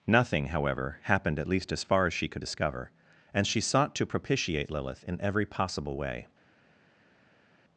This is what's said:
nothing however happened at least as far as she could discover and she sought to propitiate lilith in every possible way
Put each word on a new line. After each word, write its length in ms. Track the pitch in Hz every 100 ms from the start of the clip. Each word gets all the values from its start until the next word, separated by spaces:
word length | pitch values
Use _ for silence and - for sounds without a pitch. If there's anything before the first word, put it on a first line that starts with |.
| -
nothing 400 | 117 120 82 71
however 520 | 82 71 64 65 -
happened 340 | - 98 87 76
at 100 | 82
least 240 | 95 -
as 120 | 82
far 240 | - 95 90
as 60 |
she 140 | - -
could 140 | -
discover 520 | - - 78 64 64 _ _ - _
and 140 | 101
she 160 | 101 117
sought 320 | - 131 147
to 140 | - 110
propitiate 640 | 92 - 135 - 78 69
lilith 340 | 76 67 67 -
in 140 | 87
every 240 | 101 101
possible 500 | 101 - 92 - 71
way 340 | 69 69 60 - _ _ _ _ _ _ _ _ _ _ _ _ _ _